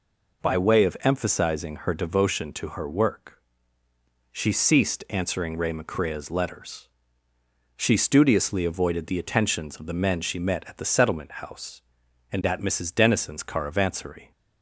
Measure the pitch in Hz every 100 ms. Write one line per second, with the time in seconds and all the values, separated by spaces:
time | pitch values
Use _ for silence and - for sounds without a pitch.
0 | _ _ _ _ - 92 95 110 95 -
1 | 139 139 107 - 85 78 82 73 - 80
2 | 82 98 98 - 76 - 78 - 76 82
3 | 110 - - _ _ _ _ _ _ _
4 | _ _ _ - 113 - - 151 110 -
5 | - 101 87 - 82 82 82 80 78 -
6 | 82 76 73 85 87 - - - _ _
7 | _ _ _ _ _ _ _ - - 110
8 | - 139 147 101 - 98 85 87 87 85
9 | 80 90 - 117 107 - 76 - 78 85
10 | 95 87 - 87 90 85 - - - -
11 | 120 82 69 - - - - - _ _
12 | _ _ _ 101 90 92 98 - 85 -
13 | 107 - - 76 - 80 73 90 95 -
14 | 71 - - _ _ _